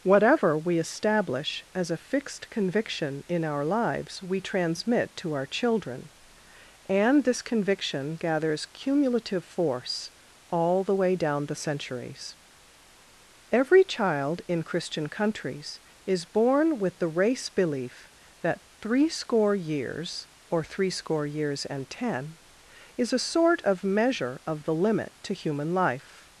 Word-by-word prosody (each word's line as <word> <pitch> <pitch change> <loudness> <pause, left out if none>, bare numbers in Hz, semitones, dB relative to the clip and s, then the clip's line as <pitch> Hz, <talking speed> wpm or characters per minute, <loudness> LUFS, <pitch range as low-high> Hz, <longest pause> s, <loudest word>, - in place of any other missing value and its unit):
Whatever 200 - +6
we 170 +2 +1
establish 165 -5 0
as 180 -2 -2
a 165 - -1
fixed 270 - -5
conviction 185 -9 -2
in 175 -1 0
our 145 -2 -2
lives 210 +4 -1
we 190 +1 -2
transmit 180 +5 0
to 165 -5 -5
our 135 -2 -3
children, 190 - -2 0.8
and 225 +10 +5
this 250 -2 +1
conviction 195 - -1
gathers 155 -2 -1
cumulative 245 - 0
force 155 - -2 0.4
all 175 +2 +2
the 200 0 +1
way 185 -1 +3
down 145 -5 -1
the 150 +1 -6
centuries. 145 -6 -7 1.2
Every 275 - +8
child 170 - -1
in 170 -2 -1
Christian 165 -2 -4
countries 155 -6 -4 0.3
is 185 -3 0
born 270 - +3
with 185 -3 -1
the 175 - -1
race 195 +10 +1
belief 140 -10 -2 0.3
that - - -1 0.2
three 255 +7 +3
score 225 - +2
years 155 -1 -5 0.2
or 170 -2 0
three 190 +5 -2
score 160 -4 -2
years 145 -1 -3
and 135 -2 -7
ten 165 - -5 0.6
is 245 0 0
a 255 - +3
sort 335 +5 +4
of 195 -2 +1
measure 200 - +1
of 155 -1 -4
the 165 - 0
limit 190 +3 +1
to 205 - -5
human 160 -2 -3
life. 170 -8 -1
180 Hz, 135 wpm, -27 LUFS, 155-215 Hz, 1.2 s, Every